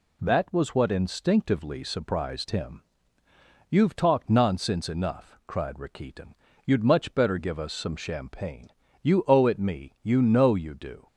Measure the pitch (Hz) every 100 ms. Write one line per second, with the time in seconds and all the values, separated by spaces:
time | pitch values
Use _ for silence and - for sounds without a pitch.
0 | _ _ 95 135 - 175 147 127 117 98
1 | 92 - - 214 - 90 76 67 - -
2 | 80 87 67 67 - 101 65 - _ _
3 | _ _ _ _ _ _ _ 175 214 -
4 | 170 143 - 113 117 90 - 90 - 85
5 | 90 - - _ - 95 69 69 69 -
6 | - - 76 - _ _ - 131 113 165
7 | - - 117 92 87 78 76 - 90 78
8 | - 78 65 - 87 64 - _ _ _
9 | 139 190 - 135 127 101 98 78 67 _
10 | 107 127 120 117 131 101 78 71 67 -
11 | _